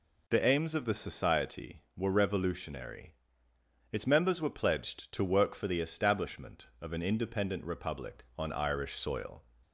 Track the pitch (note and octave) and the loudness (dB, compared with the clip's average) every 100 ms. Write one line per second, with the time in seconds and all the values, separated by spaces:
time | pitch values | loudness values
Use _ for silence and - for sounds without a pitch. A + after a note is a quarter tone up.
0 | _ _ _ A2+ A2 C#3 D#3+ D#3 A#2 G#2 | _ _ _ 2 4 2 2 -2 0 -2
1 | F#2 - F2+ D#2+ C#2 - - - _ - | -2 0 2 4 2 -6 -10 -14 _ -2
2 | F#2+ G2 G2 G2 F#2 F2 - C2+ A#1+ G#1+ | 2 4 4 4 0 -2 -8 -10 -10 -12
3 | - _ _ _ _ _ _ _ _ G#2+ | -16 _ _ _ _ _ _ _ _ -4
4 | B2+ D3 F3+ E3 D#3 - G2 D#2 - - | 4 4 4 0 -2 0 2 2 -2 -10
5 | - - F#2+ F#2+ G2+ - G2 F2 E2 - | -8 -2 4 4 4 2 -2 0 -2 2
6 | G#2 G2+ D#2+ - A#1 G#1 - _ E2 E2 | 2 2 -2 -6 -14 -16 -20 _ -6 -2
7 | F2 A2+ A#2 A2+ G2 F#2+ E2 E2 E2 C#2+ | 0 0 0 -2 -2 -2 -4 -4 -4 -4
8 | A#1 - - - D#2+ C2+ D2 C#2+ C#2 - | -8 -12 -16 -6 -4 0 0 0 -4 -4
9 | D#2 B1+ G1+ - _ _ _ | -4 -4 -6 -12 _ _ _